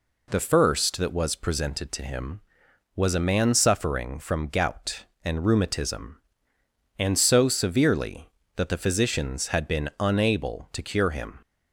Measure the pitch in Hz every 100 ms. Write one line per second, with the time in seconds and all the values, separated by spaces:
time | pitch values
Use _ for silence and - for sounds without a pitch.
0 | _ _ _ 95 - 165 117 73 - -
1 | 87 85 80 - - 76 73 71 71 -
2 | 67 65 64 98 _ _ _ _ _ -
3 | 95 90 87 101 117 120 120 101 80 65
4 | 60 71 - 82 76 92 82 - - -
5 | - _ - 80 92 113 90 - 71 53
6 | 60 - _ _ _ _ _ _ _ -
7 | 98 95 - 123 131 - 92 98 151 76
8 | 57 50 - _ _ - 92 87 98 92
9 | 120 - 69 65 - 87 76 80 73 -
10 | 101 101 110 101 69 57 - - - 104
11 | 95 71 55 - _ _ _